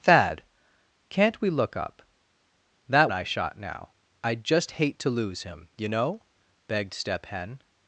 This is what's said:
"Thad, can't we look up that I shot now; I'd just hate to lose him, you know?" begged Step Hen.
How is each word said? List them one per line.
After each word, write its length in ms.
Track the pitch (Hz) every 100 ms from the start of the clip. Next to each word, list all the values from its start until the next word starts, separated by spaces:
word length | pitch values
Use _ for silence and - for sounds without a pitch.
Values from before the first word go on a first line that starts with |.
"Thad, 380 | - 160 92 80 _ _ _ _ _ _ _
can't 300 | - 214 -
we 120 | 202
look 240 | 151 110
up 260 | - - _ _ _ _ _ _ _ _ _ -
that 220 | 135 147
I 120 | 95
shot 340 | 87 - 85 -
now; 340 | 98 - - _ _ _
I'd 180 | 117 117
just 380 | 110 160 - -
hate 180 | 147 -
to 100 | 139
lose 320 | 117 107 90
him, 260 | 92 82 80 -
you 140 | 107
know?" 320 | 110 131 220 _ _ _ _ -
begged 260 | 107 101
Step 320 | - - 90 -
Hen. 340 | 98 92 131 _ _